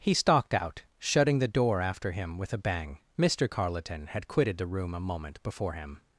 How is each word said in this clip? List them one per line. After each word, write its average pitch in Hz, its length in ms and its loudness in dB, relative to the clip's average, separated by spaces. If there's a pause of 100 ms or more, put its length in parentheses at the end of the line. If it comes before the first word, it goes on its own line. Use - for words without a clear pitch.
He 190 140 2
stalked 147 400 4
out, 87 260 -2 (160)
shutting 143 400 4
the 131 100 4
door 117 320 2
after 95 320 -2
him 85 280 -4
with 95 140 -4
a 104 100 -6
bang. 80 340 -4 (200)
Mister 156 300 2
Carleton 87 640 -4
had - 220 -8
quitted 113 260 2
the 87 120 -4
room 90 260 -4
a 87 60 -6
moment 85 440 -6
before 95 300 -4
him. 73 260 -12 (180)